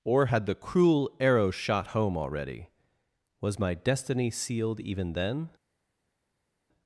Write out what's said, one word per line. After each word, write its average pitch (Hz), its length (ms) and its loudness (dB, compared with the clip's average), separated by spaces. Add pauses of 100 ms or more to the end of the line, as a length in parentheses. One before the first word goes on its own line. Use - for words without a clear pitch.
Or 131 240 4
had 113 200 0
the 98 100 0
cruel 165 640 2
arrow 117 320 4
shot 101 360 -2
home 107 280 0
already; 69 540 -6 (720)
was 101 180 -2
my 92 140 0
destiny 123 560 -2
sealed 110 500 -4
even 92 320 -4
then? 113 380 -4 (1400)